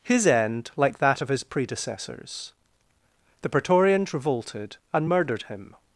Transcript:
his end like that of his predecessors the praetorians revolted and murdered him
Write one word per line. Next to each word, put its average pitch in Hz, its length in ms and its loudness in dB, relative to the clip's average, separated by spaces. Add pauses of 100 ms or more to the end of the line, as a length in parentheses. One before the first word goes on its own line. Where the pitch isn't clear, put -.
his 240 220 2
end 117 500 2
like 139 240 2
that 139 220 2
of 131 80 -4
his 131 160 -2
predecessors - 1080 -8 (880)
the - 80 -6
praetorians 190 640 4
revolted 120 640 -4 (160)
and 160 160 0
murdered 160 420 0
him 101 260 -14 (200)